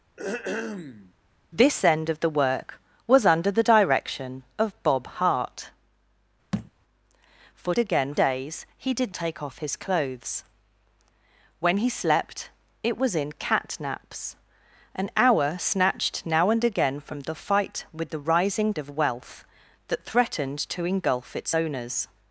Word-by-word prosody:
This 275 +5 +5
end 160 0 +4
of 160 -1 -1
the 165 -1 +1
work 135 -3 0 0.2
was 255 -4 +7
under 165 +5 +5
the 230 +3 +2
direction 135 - +3 0.2
of 220 -2 0
Bob 130 -2 +2
Hart. - - -1 1.9
For 175 - -2
again 145 - +1
days 135 +3 0
he 260 -1 -2
did 240 -7 -2
take 165 -3 -5
off 140 -3 -8
his 150 -3 -3
clothes. 140 -10 -3 1.1
When 175 +3 +3
he 245 +4 +2
slept 240 - 0 0.3
it 235 +1 -1
was 255 -3 +1
in 150 -2 -2
cat 150 - -1
naps, - - -7 0.6
an 190 +1 -3
hour 180 - +5
snatched 185 +2 +1
now 165 +3 +3
and 225 +1 +2
again 145 - +1
from 145 0 -10
the 160 +3 -6
fight 200 +4 -1
with 165 0 -7
the 155 -3 -6
rising 195 +7 +2
of 145 0 -8
wealth 125 -5 -2 0.4
that - - -3
threatened 145 - 0
to 175 - -4
engulf 175 -9 -1
its - - -1
owners. 140 -7 -1
165 Hz, 130 wpm, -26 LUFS, 145-205 Hz, 1.9 s, was